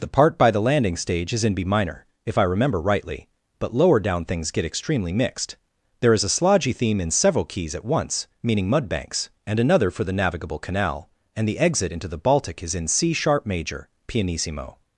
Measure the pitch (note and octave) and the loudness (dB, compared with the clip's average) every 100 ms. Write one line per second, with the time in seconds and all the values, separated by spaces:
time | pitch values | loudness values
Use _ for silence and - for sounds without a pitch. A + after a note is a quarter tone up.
0 | - - D#3 D#3 B2 G#2 A2+ D3 G#2 E2+ | 0 4 4 6 4 4 2 2 0 -2
1 | - F2 F2+ A#2 A2 F#2+ F2+ G#2 F2+ - | -2 -2 -2 0 0 0 0 0 0 -6
2 | _ _ - A#2 F#2 F#2+ C#3 F#2 E2+ G2+ | _ _ -2 2 2 2 0 0 0 -2
3 | E2+ C2+ - _ _ _ G#2 A2+ F3+ B2 | -2 -12 -14 _ _ _ -4 2 4 4
4 | F#2 F2 E2 F2 D#2+ - D#2+ - - D3 | 2 -2 -2 -4 -2 -4 -4 -6 -2 -2
5 | F2 F#2+ B2+ - - - _ _ _ _ | 0 -2 -2 -4 -12 -12 _ _ _ _
6 | A#2+ G#2+ G2+ - F3+ G3+ C3+ G#2+ A#2 G#2+ | 4 4 2 0 4 4 2 -2 0 0
7 | E2+ - G3 C#3 E2+ - D#2+ D#2+ - D#3 | 0 2 2 2 -4 -6 -6 -8 -4 -4
8 | D#2 - - _ A#2+ G#2+ F#2 D3 A2 D#2 | -2 -8 -8 _ -2 0 2 0 0 -6
9 | - - - _ - G#2+ B2 F3+ F#2+ - | -6 -8 -8 _ -4 0 2 4 2 0
10 | F2+ F#2+ F#2 D#2+ D#2 D2+ - F#2 F#2 C#2+ | -2 0 -2 -2 -8 -8 -4 -2 -2 -4
11 | - _ _ - G#2+ G2+ E3+ C3+ F2+ E2 | -12 _ _ -4 -4 2 0 2 -4 -4
12 | E2+ D#2+ B2+ C#3 - - E2+ F2 D#2+ - | -8 -2 2 2 0 -10 -6 -4 -2 0
13 | E3+ D#3 D#3+ D3 G#2 F2+ D2+ C#2+ - _ | 0 0 0 0 0 -4 -4 -8 -12 _
14 | - A#2+ F#2 E2 - D2+ C2 - _ | -4 -2 0 -2 -4 -6 -10 -16 _